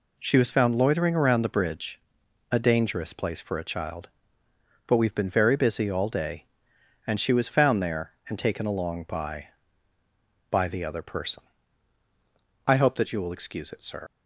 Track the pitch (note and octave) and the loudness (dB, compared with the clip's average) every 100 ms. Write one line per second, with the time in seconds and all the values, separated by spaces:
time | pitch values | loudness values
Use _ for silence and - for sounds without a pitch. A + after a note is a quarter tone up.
0 | _ _ - C3+ B2 C#3+ A#2+ A#2 C3 D#3 | _ _ 2 4 4 4 2 4 2 2
1 | E3+ E3 C#3 A#2+ A2+ G#2+ F2 E2 - - | 0 2 2 2 2 0 -2 -4 -12 -14
2 | _ _ _ _ _ A#2+ A#2+ A#2 A2+ F#2 | _ _ _ _ _ 2 4 4 0 -2
3 | E2 - F2+ D#2+ - D#2+ E2 F2+ D#2+ E2 | -6 -4 -6 -6 -6 -6 -4 -6 -6 -8
4 | - _ _ _ _ _ _ _ - A#2+ | -16 _ _ _ _ _ _ _ 0 2
5 | A2+ - F#2+ A2+ G#2+ C#3 B2 - G#2 F#2 | 2 0 0 2 4 4 2 2 -2 -2
6 | F#2+ F#2 D#2 D#2+ _ _ _ _ _ _ | -2 -2 -4 -8 _ _ _ _ _ _
7 | - G#2+ - B2 A#2 - D3 G#2+ F2 D#2+ | -6 -2 2 2 2 2 4 2 0 -4
8 | D#2+ _ - G#2 A#2 - G#2+ G2 F2 E2+ | -8 _ -10 -2 -2 -2 -4 -2 -4 -6
9 | E2 E2+ D2+ D2+ - _ _ _ _ _ | -6 -6 -6 -8 -14 _ _ _ _ _
10 | _ _ _ _ _ G2 F2+ F#2 D#2+ E2 | _ _ _ _ _ -2 -2 -4 -6 -6
11 | - E2 D2+ - _ _ _ _ _ _ | -8 -6 -6 -8 _ _ _ _ _ _
12 | _ _ _ _ _ _ - C3+ C3+ - | _ _ _ _ _ _ 2 4 4 2
13 | A2+ A2 F2 F2 - E2+ D2 - - - | -2 -2 -4 -6 -8 -6 -8 -8 -10 -10
14 | - _ | -14 _